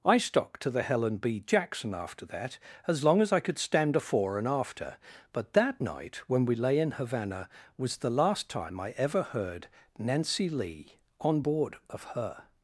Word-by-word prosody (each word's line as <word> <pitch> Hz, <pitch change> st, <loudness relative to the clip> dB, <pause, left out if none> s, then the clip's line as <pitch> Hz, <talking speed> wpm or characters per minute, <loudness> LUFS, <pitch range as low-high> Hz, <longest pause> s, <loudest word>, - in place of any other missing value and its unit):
I 245 Hz, -, +8 dB
stuck 240 Hz, -, +1 dB
to 140 Hz, -, -2 dB
the 125 Hz, -1 st, +1 dB
Helen 115 Hz, -5 st, +1 dB
B. 110 Hz, 0 st, -2 dB
Jackson -, -, +1 dB
after -, -, -9 dB
that -, -, -8 dB, 0.3 s
as 160 Hz, -5 st, +1 dB
long 155 Hz, +7 st, +7 dB
as 215 Hz, -1 st, +3 dB
I 190 Hz, -, +6 dB
could 175 Hz, +2 st, -3 dB
stand 155 Hz, -1 st, +3 dB
a -, -, +6 dB
fore 100 Hz, -6 st, 0 dB
and 110 Hz, -, -1 dB
after; 135 Hz, -1 st, -3 dB, 0.3 s
but -, -, -5 dB
that -, -, +5 dB
night -, -, -7 dB
when 125 Hz, 0 st, +3 dB
we 120 Hz, 0 st, +2 dB
lay 130 Hz, +5 st, +3 dB
in 160 Hz, -2 st, +2 dB
Havana 110 Hz, -9 st, -5 dB, 0.3 s
was 125 Hz, -1 st, -2 dB
the 125 Hz, -, -1 dB
last 120 Hz, -, +2 dB
time 90 Hz, 0 st, -6 dB
I 95 Hz, +2 st, -6 dB
ever 140 Hz, +9 st, +2 dB
heard 90 Hz, -, -5 dB, 0.3 s
"Nancy 150 Hz, -, +1 dB
Lee" 85 Hz, -, -6 dB, 0.3 s
on 155 Hz, -1 st, +2 dB
board 150 Hz, +1 st, 0 dB
of -, -, -11 dB
her. -, -, -6 dB
130 Hz, 190 wpm, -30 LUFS, 110-155 Hz, 0.3 s, I